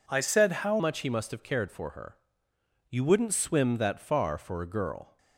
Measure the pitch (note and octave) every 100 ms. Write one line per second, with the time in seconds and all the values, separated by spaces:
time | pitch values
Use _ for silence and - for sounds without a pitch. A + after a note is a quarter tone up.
0 | - C3+ C3+ G#3+ G#3 E3 - G#3+ D#3+ -
1 | C#3 A#2 - A2+ - C3 G2 - D#2 -
2 | G1+ - _ _ _ _ _ _ _ A#2+
3 | C#3 G#3 A3+ - - D#3+ B2+ A#2 G#2 -
4 | - D3 F2 D2+ - F2+ F2 G#2+ F2 G1+
5 | - _ _